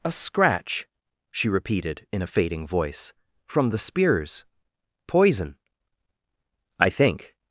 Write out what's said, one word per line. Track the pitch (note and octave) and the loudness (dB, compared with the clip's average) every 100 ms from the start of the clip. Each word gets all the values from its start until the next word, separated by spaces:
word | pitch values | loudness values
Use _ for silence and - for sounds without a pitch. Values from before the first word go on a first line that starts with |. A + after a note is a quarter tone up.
"A | E3 | -4
scratch," | - - - F#3 F#2 - - - _ _ _ _ | -4 -4 2 2 2 -4 -10 -10 _ _ _ _
she | - A2+ | -4 0
repeated | G2 - G2+ E2 D2+ _ | 0 0 -2 -2 -8 _
in | G2+ | -6
a | F2 | -2
fading | - E2 D#2+ | 0 0 -2
voice, | D#2 F2+ D2+ - - _ _ _ | -2 -2 -2 -4 -10 _ _ _
"from | _ D3+ B2+ | _ 0 0
the | G#2+ | 0
spears.... | - F3+ F#3 F#2+ D2+ - - _ _ _ _ _ - | -2 0 2 0 -2 -10 -12 _ _ _ _ _ -2
Poison... | F3 G3+ A2 D2+ - _ _ _ _ _ _ _ _ _ _ _ - | 4 4 2 -4 -10 _ _ _ _ _ _ _ _ _ _ _ 0
I | F#2 | 0
think." | - C#3 D2+ - _ _ | 4 2 2 -12 _ _